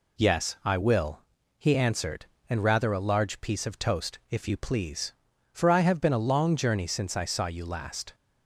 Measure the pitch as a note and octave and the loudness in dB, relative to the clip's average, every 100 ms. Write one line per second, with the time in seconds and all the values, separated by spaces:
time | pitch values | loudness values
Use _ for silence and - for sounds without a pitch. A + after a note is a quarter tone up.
0 | _ - G#2 E2 - - G#2 F#2+ G#2+ G#2+ | _ 2 2 2 -2 -6 -2 0 2 2
1 | D2+ D#2+ _ _ _ _ D#3 C3 B2 A2 | 0 -8 _ _ _ _ 2 2 2 0
2 | E2 - - _ _ A2+ G#2+ A2 A2+ F#2+ | -6 -8 -16 _ _ 0 2 2 2 0
3 | G2+ G#2 G#2 - - G#2 - - - F2 | 0 0 0 -4 -6 -4 -6 -4 -2 -2
4 | - - _ A#2 - G2 - B2 E2 D2 | -4 -12 _ -6 -4 -6 -2 -4 -4 -8
5 | - _ _ _ _ - E3+ F3 F3 E3+ | -10 _ _ _ _ 2 4 6 4 4
6 | D#3+ A#2+ A2+ C#3 D#3+ D#3+ B2+ G#2+ E2+ - | 2 2 2 2 2 2 2 0 -2 -4
7 | F#2+ G2 E2+ - F2+ E2+ E2+ E2+ C#2+ - | -4 -4 -4 -4 -4 -4 -6 -8 -8 -12
8 | - _ _ _ | -12 _ _ _